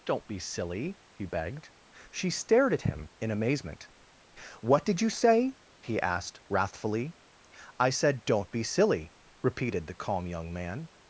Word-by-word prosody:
"Don't - - -2
be - - -8
silly," 100 - -5 0.2
he 105 - -8
begged. 125 - -6 0.4
She 185 - -2
stared 240 +9 +5
at - - 0
him 75 0 -3
in 110 0 -2
amazement. 115 +7 -2 0.7
"What 140 +6 +5
did 205 -5 +1
you 225 - +4
say?" 235 +4 +5 0.2
he 110 -3 -3
asked 90 +1 -2
wrathfully. 110 - -1 0.6
"I 125 - +7
said 135 -2 +2
'don't 100 -3 +2
be 115 - -2
silly,'" 110 - +2 0.3
repeated - - -1
the - - -10
calm 90 -1 -3
young 85 -1 -7
man. 90 - -7
115 Hz, 150 wpm, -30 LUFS, -, 0.7 s, I